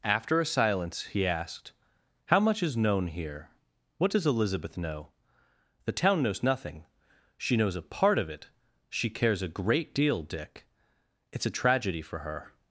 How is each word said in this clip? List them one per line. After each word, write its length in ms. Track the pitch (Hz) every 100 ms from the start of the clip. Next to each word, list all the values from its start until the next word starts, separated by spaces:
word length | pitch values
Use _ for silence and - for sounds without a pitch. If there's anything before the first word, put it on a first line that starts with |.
After 380 | 107 107 - 165
a 60 | 160
silence 640 | - 113 98 87 - -
he 140 | 101 92
asked: 460 | 82 82 - - _ _ _ _ _ -
"How 120 | 190
much 240 | 214 214
is 120 | 165
known 320 | 117 110 98 90
here? 420 | 82 78 73 - _ _ _ _ _
What 100 | 196
does 160 | 208
Elizabeth 500 | 156 117 104 92 82
know?" 340 | - 82 76 78 _ _ _ _ _ _ _
"The 60 | -
town 320 | - 185 185
knows 180 | 120 95
nothing. 460 | 127 131 - 78 - _ _ _ _ _
She 180 | -
knows 200 | 117 104
a 80 | 87
part 340 | - - 202 170
of 100 | 80
it. 200 | 76 - _ _ _ _
She 220 | - 113
cares 320 | - 117 98
a 140 | 92 -
great 360 | 92 143 -
deal, 300 | - 147 101
Dick. 420 | 76 82 76 - _ _ _ _ _ _ _
It's 140 | -
a 140 | 110 -
tragedy 420 | 127 131 107 82
for 180 | 78 80
her." 320 | 76 76 - _ _